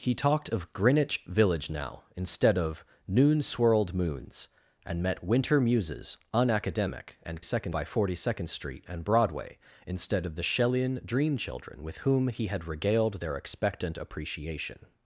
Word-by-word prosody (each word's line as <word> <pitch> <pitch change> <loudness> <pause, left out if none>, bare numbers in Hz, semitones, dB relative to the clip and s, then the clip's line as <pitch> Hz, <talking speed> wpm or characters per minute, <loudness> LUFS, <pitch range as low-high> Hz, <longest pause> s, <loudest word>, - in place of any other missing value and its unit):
He 125 -1 0
talked 145 +3 +2
of 95 -7 -4
Greenwich 140 +7 +3
Village 90 -9 +2
now 75 -2 -7
instead 90 +2 +3
of 80 -2 -2 0.2
"noon 145 +9 +5
swirled 110 -8 +3
moons," 80 -7 -4 0.3
and 85 +1 -4
met 95 -1 -2
winter 130 - +3
muses, 115 - 0 0.2
unacademic, 115 -2 0
and 85 0 -10
second 85 - -1
by - - -3
Forty 100 -4 0
second - - -1
Street - - -5
and 85 -1 -8
Broadway, 110 +3 +1 0.3
instead 90 +1 0
of 80 -3 -7
the 85 - -5
Shelleyan 125 +4 +2
dream 140 +3 +1
children 100 - -7
with 80 +1 -10
whom 135 -1 +2
he 115 -2 -3
had 95 -4 -5
regaled 100 +5 0
their 75 -4 -3
expectant - - -1
appreciation. 75 -1 -7
100 Hz, 150 wpm, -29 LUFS, 85-125 Hz, 0.3 s, noon